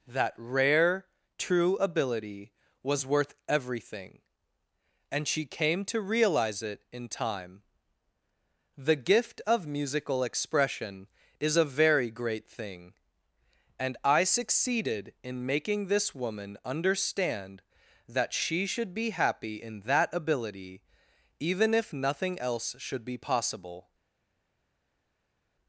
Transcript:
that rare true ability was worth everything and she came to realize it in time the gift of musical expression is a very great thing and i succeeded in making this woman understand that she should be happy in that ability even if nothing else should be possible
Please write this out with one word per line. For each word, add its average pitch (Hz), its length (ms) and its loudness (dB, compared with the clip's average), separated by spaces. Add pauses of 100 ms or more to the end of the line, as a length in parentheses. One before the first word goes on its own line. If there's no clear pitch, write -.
that 123 280 2
rare 147 720 4 (300)
true 180 400 4
ability 117 760 -2 (300)
was 139 220 0
worth 143 300 0 (120)
everything 123 720 -4 (920)
and 147 160 -2
she 156 180 -2
came 170 400 0
to 226 160 -4
realize 180 640 2
it 104 280 -6
in 123 160 -10
time 98 540 -6 (1120)
the 143 200 2
gift 180 500 2
of 208 220 2
musical 143 560 -2
expression 117 840 -2 (320)
is 151 160 0
a 160 100 6
very 143 440 4
great 113 400 -6
thing 92 440 -12 (840)
and 131 260 -4
i 147 200 6
succeeded 185 920 0 (100)
in 127 220 -6
making 190 420 0
this 202 280 0
woman 104 500 -6
understand 139 960 -2 (460)
that 120 260 0
she 175 320 0
should 190 300 -4
be 226 160 0
happy 113 500 0
in 110 200 -10
that 139 320 2
ability 107 680 -4 (580)
even 185 320 2
if 226 200 0
nothing 147 460 -2
else 120 400 -4
should 123 260 -6
be 123 120 -4
possible 98 720 -4 (1800)